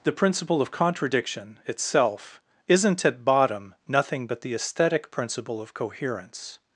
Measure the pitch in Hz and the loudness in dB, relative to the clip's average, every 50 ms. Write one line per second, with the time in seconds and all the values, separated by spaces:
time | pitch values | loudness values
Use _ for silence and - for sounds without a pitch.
0 | _ 151 143 - 202 190 185 - 170 - 170 151 127 - - - 170 175 175 - | _ -2 2 2 2 2 2 0 -2 -2 0 0 0 -2 0 0 0 0 2 0
1 | 151 131 127 123 - - - 117 101 107 110 - _ - - - - - - 147 | -2 0 0 0 -2 -2 -10 -12 -14 -16 -20 -12 _ -10 -6 -6 -6 2 4 4
2 | 127 110 104 - - - - - _ _ _ _ _ - 180 190 208 208 180 185 | 4 4 0 -4 -14 -20 -20 -20 _ _ _ _ _ 4 4 6 6 2 2 4
3 | - 151 123 123 120 131 135 139 135 123 107 101 101 98 _ _ _ - 131 139 | 2 0 0 2 2 4 4 6 4 2 0 -6 -12 -16 _ _ _ 2 2 2
4 | 135 - 156 135 123 117 127 - - 127 117 110 - - - - 170 165 165 151 | 2 2 -4 -8 -4 -6 -6 -6 -4 -6 -6 -6 -6 -8 0 2 2 2 2 -2
5 | - _ - - 123 113 - - 113 127 117 107 107 - _ - 127 104 - - | -4 _ -6 -6 -6 -4 -6 -8 -8 -8 -8 -8 -10 -12 _ -8 -8 -8 -6 -6
6 | 143 131 117 95 92 - - - - - - _ _ _ _ | -6 -6 -6 -6 -10 -14 -18 -16 -16 -16 -18 _ _ _ _